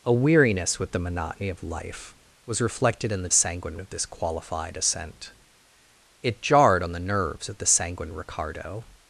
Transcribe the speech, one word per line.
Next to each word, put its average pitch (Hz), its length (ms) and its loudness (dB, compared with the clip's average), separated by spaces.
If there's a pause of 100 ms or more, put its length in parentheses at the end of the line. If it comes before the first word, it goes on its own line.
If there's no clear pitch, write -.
A 120 100 4
weariness 123 640 4
with 92 140 -4
the 95 60 0
monotony 87 500 -4
of 90 120 -8
life - 540 -10 (320)
was 117 120 -4
reflected 117 520 0
in 95 100 -2
the 90 80 -6
sanguine 85 480 0
of 95 120 -12
this - 140 -6
qualified 82 720 -6
assent. - 560 -6 (880)
It 120 200 -2
jarred 120 420 6
on 87 80 -6
the 85 80 -6
nerves 90 480 -2
of 107 120 -12
the 101 60 -6
sanguine 87 480 0
Ricardo. 82 720 -8 (240)